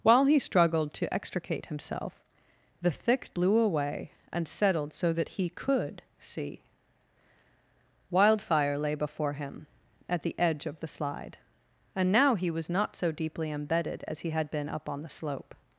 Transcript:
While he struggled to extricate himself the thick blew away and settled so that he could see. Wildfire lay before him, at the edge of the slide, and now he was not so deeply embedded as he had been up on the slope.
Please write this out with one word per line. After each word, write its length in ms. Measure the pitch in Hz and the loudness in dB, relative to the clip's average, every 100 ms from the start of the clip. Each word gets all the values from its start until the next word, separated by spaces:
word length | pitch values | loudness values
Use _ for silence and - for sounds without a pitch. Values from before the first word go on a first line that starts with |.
While 220 | 220 240 | 8 6
he 140 | 277 294 | 6 4
struggled 540 | - 185 170 160 151 | 4 4 4 2 -2
to 200 | - - | -2 -4
extricate 540 | - - 175 - 156 - | -4 -4 -8 -4 -6 -4
himself 460 | 151 - - - _ _ _ _ _ _ _ | -8 -6 -6 -6 _ _ _ _ _ _ _
the 100 | 175 | -2
thick 400 | 139 - 262 - | 0 0 0 -2
blew 240 | - 180 220 | 0 4 4
away 540 | 226 156 143 - 165 _ _ | 4 2 -2 -4 -10 _ _
and 140 | 170 160 | -4 -4
settled 480 | - 202 165 151 | 2 2 2 -2
so 180 | - 170 | -2 0
that 180 | 165 - | 0 -2
he 200 | - 180 | -2 -4
could 520 | - - 269 147 - _ _ | -2 0 0 0 -8 _ _
see. 420 | - - 143 - _ _ _ _ _ _ _ _ _ _ _ _ _ _ _ | -10 -8 -8 -10 _ _ _ _ _ _ _ _ _ _ _ _ _ _ _
Wildfire 680 | 175 208 220 - 156 143 143 | 4 6 4 2 2 2 0
lay 160 | 147 | -2
before 400 | 151 147 - 147 | -2 -4 -2 -4
him, 320 | 143 139 - 156 _ _ _ - | -2 -8 -10 -16 _ _ _ -4
at 140 | 175 | -2
the 140 | 170 - | -2 0
edge 280 | 170 151 156 | 0 0 -6
of 140 | 156 | -8
the 80 | 165 | -10
slide, 500 | - 143 - - - _ _ _ _ _ 196 | -4 -6 -6 -12 -16 _ _ _ _ _ -2
and 160 | 185 | 2
now 240 | 214 277 208 | 4 4 2
he 140 | 175 | -2
was 200 | 160 160 | -2 -2
not 240 | 175 214 - | -2 -2 -2
so 140 | 170 | -2
deeply 400 | 156 160 - 156 | -2 -4 -4 -4
embedded 540 | 151 147 165 156 147 - | -4 -2 -2 -2 -6 -6
as 140 | 151 | -6
he 100 | 170 | -2
had 200 | 160 151 | -2 -2
been 180 | 151 147 | -4 -4
up 200 | 156 - | -6 -6
on 140 | 143 | -8
the 60 | 151 | -8
slope. 460 | - 151 139 - - _ | -8 -6 -6 -8 -20 _